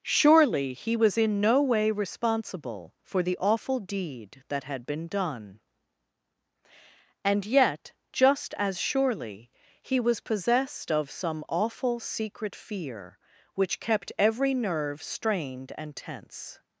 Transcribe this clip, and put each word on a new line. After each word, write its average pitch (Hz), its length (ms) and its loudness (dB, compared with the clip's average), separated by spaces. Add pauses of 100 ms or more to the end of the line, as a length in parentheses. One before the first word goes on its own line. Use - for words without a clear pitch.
Surely 233 680 4
he 226 240 -2
was 214 200 4
in 220 220 2
no 226 220 4
way 220 300 2
responsible 185 1000 -4 (100)
for - 180 -2
the 180 180 0
awful 226 400 0
deed 156 680 -8
that 143 160 -2
had 135 220 -6
been 156 200 -4
done, 127 540 -4 (1600)
and 202 220 2
yet 214 480 2 (180)
just - 460 4
as 196 220 0
surely 143 720 -2 (280)
he 254 200 0
was 233 200 2
possessed 240 720 0
of 151 200 0
some 156 360 -4
awful 233 520 -2
secret - 560 -6
fear 120 640 -8 (340)
which - 260 0
kept - 380 0
every 233 380 2
nerve 156 480 -2
strained 135 760 -4
and 151 180 -8
tense. - 680 -12 (200)